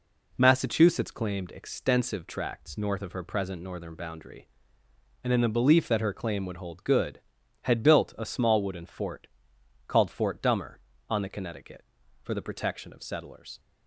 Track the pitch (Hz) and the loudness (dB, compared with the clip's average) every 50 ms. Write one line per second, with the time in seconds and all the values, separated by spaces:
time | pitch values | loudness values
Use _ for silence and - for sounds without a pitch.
0 | _ _ _ _ _ _ _ - 127 127 127 - - 120 - - 160 175 - - | _ _ _ _ _ _ _ 4 6 6 6 6 0 -4 6 6 6 6 6 2
1 | 107 - - - 117 107 101 98 92 87 - 101 - - - - _ 131 127 127 | -4 -4 -4 -4 -2 -2 -2 -2 -4 -6 -10 -14 -14 -12 -14 -2 _ 2 2 2
2 | 123 - - 92 90 - - - 85 69 52 - - - - 110 104 104 101 92 | 2 0 -4 -6 -6 -8 -6 -4 -4 -4 -6 -10 -14 -10 -6 -2 -2 0 0 -2
3 | 101 90 - 95 85 - - 104 95 90 95 85 87 95 90 87 85 85 82 - | -4 -6 -6 -8 -8 -4 -4 -4 -2 -2 -6 -8 -6 -8 -8 -8 -8 -10 -10 -8
4 | 87 82 82 82 - 64 50 - - _ _ _ _ _ _ _ _ _ _ _ | -8 -8 -8 -10 -12 -14 -16 -16 -18 _ _ _ _ _ _ _ _ _ _ _
5 | _ _ _ _ - 127 123 123 120 113 107 120 123 139 160 170 - - 117 104 | _ _ _ _ -2 0 2 2 2 2 2 2 6 6 6 6 4 2 -2 0
6 | 110 107 95 - - 113 104 101 95 92 87 87 92 85 82 - _ - 135 120 | 0 -2 -4 -2 -4 -2 -2 -2 -4 -6 -8 -8 -10 -10 -12 -8 _ 2 2 2
7 | 90 73 - - _ _ _ _ _ _ _ _ - - 123 117 110 147 156 127 | 2 -2 -8 -14 _ _ _ _ _ _ _ _ 0 0 0 4 6 6 6 6
8 | 95 - - - 113 - - - 120 113 110 107 101 98 90 87 87 - - - | 4 0 -6 -10 -8 -6 -4 0 2 2 2 2 0 -2 -6 -8 -12 -12 -6 -6
9 | 107 92 78 - - _ _ _ _ _ _ _ _ _ _ _ _ - - 120 | -6 -6 -6 -10 -14 _ _ _ _ _ _ _ _ _ _ _ _ 2 4 4
10 | 104 92 - - 110 101 98 - - 127 117 101 80 60 - - _ _ _ _ | 4 4 0 0 0 0 0 0 0 2 2 2 -2 -8 -14 -20 _ _ _ _
11 | _ _ 113 104 101 95 - - 95 87 80 73 - - - - _ _ _ _ | _ _ -2 -2 -2 -4 -6 -8 -8 -8 -8 -12 -14 -16 -18 -18 _ _ _ _
12 | _ - - - - - - 101 92 - 104 - - 98 - - - 87 80 - | _ -20 -20 -16 -8 -6 -6 -4 -4 -6 -8 -4 -4 -4 -4 -4 -14 -16 -16 -16
13 | - - 98 85 82 73 65 - - - - - _ _ _ _ _ | -10 -8 -8 -8 -8 -12 -18 -18 -18 -18 -20 -20 _ _ _ _ _